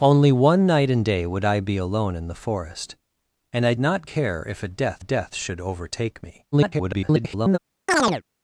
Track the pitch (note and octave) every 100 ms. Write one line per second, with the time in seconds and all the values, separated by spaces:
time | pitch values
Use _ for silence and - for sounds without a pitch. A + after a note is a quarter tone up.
0 | C#3+ C#3+ C#3+ B2+ C#3 F3+ F#3+ D#3 C3+ B2
1 | G#2+ F#2+ F2 F#2+ G#2 G#2 G2 G2 F2+ G#2+
2 | G#2 F2 E2+ E2+ - G2+ D#2+ - - -
3 | _ _ _ _ _ A#2+ A#2+ A#2 C#3 F#3+
4 | D#3 D#3 B2+ E2 - G2+ G2 F2+ C3 -
5 | - B2+ - - - F2 F#2 F2+ E2+ -
6 | A2+ - E2+ _ _ C#3+ D3 D3+ F2+ G2
7 | F#2+ D#3 A2+ G2 A#2 F3+ _ _ - F4
8 | A3+ C#3 - _